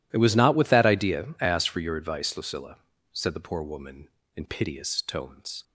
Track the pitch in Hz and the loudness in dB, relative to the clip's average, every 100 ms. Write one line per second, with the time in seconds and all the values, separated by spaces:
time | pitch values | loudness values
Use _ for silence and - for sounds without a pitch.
0 | _ 113 117 107 127 151 143 123 113 101 | _ 2 4 6 6 4 6 6 6 4
1 | 98 76 123 165 92 85 - 90 82 80 | 0 -2 -6 -4 -2 0 -2 -4 -4 -6
2 | 76 76 71 - - 73 69 - _ _ | -6 -6 -6 -8 -10 -10 -12 -20 _ _
3 | _ - 92 76 - 85 76 73 69 69 | _ -6 -6 -6 -8 -8 -8 -12 -14 -18
4 | 71 _ _ - 78 - - 67 - - | -20 _ _ -14 -12 -6 -6 -6 -6 -6
5 | - 80 65 65 - - _ | -6 -10 -10 -14 -14 -14 _